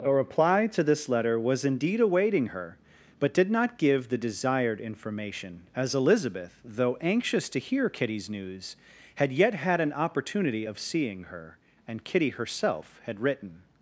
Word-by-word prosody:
A 140 - +3
reply 165 - +4
to 210 -6 0
this 150 -1 +2
letter 115 -2 +1
was 130 +3 0
indeed 145 - 0
awaiting 205 - +3
her, 90 -3 -10 0.4
but 140 - +1
did 185 +4 +4
not 240 +1 +1
give 135 -5 +3
the 125 - -1
desired 120 0 -1
information, 105 -5 -9
as 130 +1 -1
Elizabeth, 130 - +2
though 125 +2 -1
anxious 205 +9 +1
to - - -2
hear 260 -4 0
Kitty's 110 -5 -4
news, 95 -2 -10 0.4
had 140 -2 +1
yet 205 - +5
had 175 -2 +1
an 150 -2 0
opportunity 150 - -2
of 105 -2 -9
seeing 110 - -3
her, 85 -2 -16 0.3
and 110 -1 -9
Kitty - - +1
herself - - -4
had 100 - -8
written. 100 -10 -3
130 Hz, 160 wpm, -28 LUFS, 105-165 Hz, 0.4 s, yet